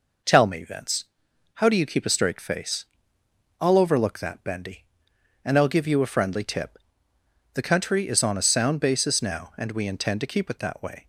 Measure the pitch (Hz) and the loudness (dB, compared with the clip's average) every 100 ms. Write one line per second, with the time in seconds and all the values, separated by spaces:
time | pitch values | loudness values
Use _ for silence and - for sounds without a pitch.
0 | _ _ - 147 107 85 85 95 - - | _ _ 6 6 6 0 -12 -12 -8 -8
1 | - _ _ _ _ - 226 208 151 143 | -8 _ _ _ _ 2 2 4 0 -2
2 | - - 92 85 - 85 - - - _ | -2 0 0 -2 -8 -8 -6 -10 -10 _
3 | _ _ _ _ _ _ 170 190 180 139 | _ _ _ _ _ _ 4 4 6 2
4 | 107 - 87 - - 90 92 - _ _ | 2 -2 -10 -8 -8 -8 -10 -16 _ _
5 | _ _ _ _ 123 143 143 165 151 143 | _ _ _ _ 2 2 4 0 0 0
6 | 131 - 95 98 - - 78 _ _ _ | 0 -2 -2 -4 -4 -6 -8 _ _ _
7 | _ _ _ _ _ - - 175 - 196 | _ _ _ _ _ -8 0 0 2 -4
8 | 196 117 113 98 - 120 120 156 139 135 | 0 0 0 0 0 2 0 2 0 0
9 | 147 - 110 80 - - 113 110 101 95 | 0 -2 -2 -6 -10 -10 -6 -4 -4 -2
10 | - 101 131 202 190 - 98 - 90 - | -2 -2 -2 -4 -4 -6 -6 -6 -12 -12